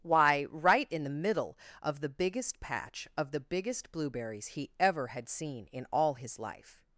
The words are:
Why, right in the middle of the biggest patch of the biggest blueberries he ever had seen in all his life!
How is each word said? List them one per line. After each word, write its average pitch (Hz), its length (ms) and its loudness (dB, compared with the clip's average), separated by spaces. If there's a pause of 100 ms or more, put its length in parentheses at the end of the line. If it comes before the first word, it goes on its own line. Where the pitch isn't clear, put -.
Why, 147 420 6
right 185 460 4
in 160 120 -2
the 139 80 -4
middle 151 480 -2 (240)
of 143 160 -2
the 147 100 -4
biggest 185 500 -4
patch - 560 -8
of 143 160 -2
the 147 80 -2
biggest 185 520 -6
blueberries 117 560 -6
he - 320 -8
ever 165 280 2
had 117 220 -10
seen 135 380 -8
in 127 240 -10
all 151 240 2
his 123 260 -10
life! - 460 -12 (120)